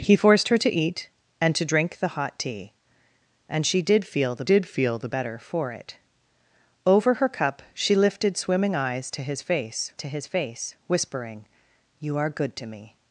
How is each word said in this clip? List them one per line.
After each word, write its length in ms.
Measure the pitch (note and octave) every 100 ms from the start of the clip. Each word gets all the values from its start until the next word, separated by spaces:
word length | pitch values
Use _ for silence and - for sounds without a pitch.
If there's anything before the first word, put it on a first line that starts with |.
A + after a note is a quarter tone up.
He 140 | -
forced 340 | G3+ G#3+ G#3 -
her 80 | A#3
to 160 | B3+
eat, 360 | - D#3+ - - _ _ _
and 140 | E3
to 80 | D#3+
drink 360 | D#3+ D#3 E3+ -
the 180 | F3+ -
hot 220 | C#3 -
tea, 340 | C3+ G#2 G2 _ _ _ _ _ _ _ -
and 200 | D#3 D3+
she 160 | F#3
did 200 | E3 G#3
feel 300 | F#3+ C#3+ B2+
the 160 | A#2+
did 220 | C3 G3+
feel 320 | F#3 - B2+ A#2
the 180 | B2
better 260 | C3 B2 A2+
for 340 | - E3+ C3
it. 240 | A2+ - - _ _ _ _ _ _ _ _ -
Over 280 | G3 B3
her 140 | B3 C4
cup 320 | - C#3+ - -
she 200 | - -
lifted 440 | G3 G3+ - G#3 F3+
swimming 360 | - F#3 G3+
eyes 360 | E3 C3 B2 C3
to 120 | -
his 200 | C3+ C#3
face 500 | - E3+ A2 - - -
to 120 | C#3+
his 200 | D3 -
face, 480 | F3+ C3 A#2 - - -
whispering: 560 | F3 - C3 A#2 G#2+ G#2+ _ _ _ _ _
"You 160 | D3+ C#3+
are 140 | D3+
good 260 | D3 C#3 -
to 100 | A2+
me!" 300 | G#2+ G#2 _ _